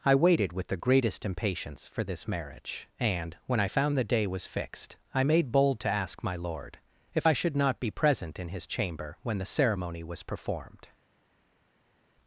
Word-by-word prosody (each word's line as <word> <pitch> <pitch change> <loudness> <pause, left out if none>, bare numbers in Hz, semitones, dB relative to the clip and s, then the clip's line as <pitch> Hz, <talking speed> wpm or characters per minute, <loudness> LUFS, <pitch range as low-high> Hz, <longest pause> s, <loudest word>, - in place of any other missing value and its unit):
I 135 0 +7
waited 160 - +5
with 90 +1 -5
the 95 - -2
greatest 125 +1 +3
impatience 90 - -3
for - - -3
this - - -4
marriage; - - -6
and, 85 -7 -1
when 125 -3 +1
I 100 - +3
found 140 +7 +1
the 130 - +3
day 110 -2 +1
was 95 -1 -1
fixed, - - -3 0.2
I 130 - +3
made 155 -2 +3
bold 135 -2 +4
to 105 - 0
ask 100 -3 -1
my 90 - -2
lord 85 -5 -7 0.3
if - - +2
I 160 - +7
should 145 +2 +1
not 140 -2 +2
be 115 -4 -1
present 115 - +1
in 90 -2 -6
his 85 -5 -3
chamber 80 -1 -3
when 110 -5 -2
the 95 - -4
ceremony 90 - +2
was 85 0 -6
performed. - - -7
105 Hz, 185 wpm, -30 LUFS, 90-135 Hz, 0.3 s, I